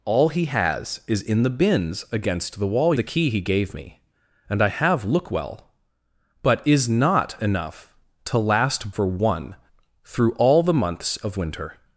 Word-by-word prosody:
"All 115 +9 +4
he 170 +2 -1
has 135 -8 -2
is 110 -3 -1
in 110 +2 0
the 130 - +2
bins 125 - 0
against 90 -5 -3
the 100 - -1
wall 125 +12 +2
the 115 -5 0
key 165 -3 0
he 110 -3 -1
gave 95 +1 -1
me, - - -15 0.5
and - - -1
I - - +6
have - - +1
look - - -1
well, - - -7 0.7
but - - +2
is 145 -4 +4
not 120 +6 +2
enough 95 -7 -4 0.3
to - - 0
last 110 0 +1
for 100 +1 -2
one 95 +4 -2 0.5
through 115 -1 0
all 140 +8 +5
the 175 0 +2
months 85 - -1
of 105 -2 -7
winter. 80 -5 -7
110 Hz, 170 wpm, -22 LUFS, 100-135 Hz, 0.7 s, I